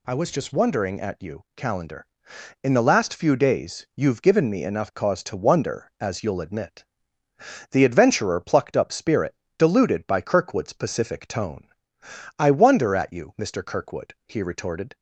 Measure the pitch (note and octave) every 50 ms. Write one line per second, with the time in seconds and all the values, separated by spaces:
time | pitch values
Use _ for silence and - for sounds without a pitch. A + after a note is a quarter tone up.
0 | _ - B2+ C3+ F3 E3+ - C#3+ B2+ - C3+ D#3+ A3+ A#3+ E3 A2+ G2 F#2 G2 F#2
1 | G2 G2+ - _ - E2 C#2+ E2 _ _ _ - - B2 G#2 F2+ E2+ D#2 D#2 C#2
2 | - _ _ _ _ _ - - - - - _ - C3+ C3+ B2 A#2 C#3 E3+ A3
3 | - - - - F3 D#3 C#3 A#2+ C#3 C3+ A2 C#2+ C#2 E2+ - - - _ _ -
4 | C#3 C#3+ A#2+ - - F#3 G3 G#3+ D3+ A2 G2+ F2+ C#2 F2+ G2+ G#2+ G#2+ - _ -
5 | A2+ G#2 F#2+ - - - - F#2+ F#2+ B2 E3+ E3+ A2 D#2+ A1+ G1+ - _ _ _
6 | G#2+ G2+ F2+ - - G#2+ F#2+ F2+ E2 D#2+ G2+ A2 G2 - _ - _ _ _ _
7 | _ _ _ _ _ _ _ _ - - - - - _ - C3+ C3+ B2 A#2+ E3
8 | A#3+ C4+ - - A2+ F#2+ E2+ F2+ - - - C#3+ - - - C3 - - - -
9 | _ E3 D#3 A2+ D#2+ - _ _ _ _ _ - E3 D#3+ F3+ B3+ B3+ C#3+ G2+ E2
10 | - - F#2+ F#2+ - - - F3+ F3 - - F#2 F2 - - _ - A2+ - -
11 | A2+ - E2+ - - _ - A#2+ G#2 E2 C#2+ - - _ _ _ _ _ _ _
12 | _ - - - - - _ - D3+ D3 C#3+ C#3+ G#3+ C4+ C#4 G#3 B2 G2+ F#2+ F#2+
13 | D#2+ - - F2 D2+ - _ - G#2+ - - G2 - - - G2 - - - D2+
14 | - - - _ _ _ - A2+ G2 F2 E2+ - - F#2 E2 E2+ G2 C#3 - _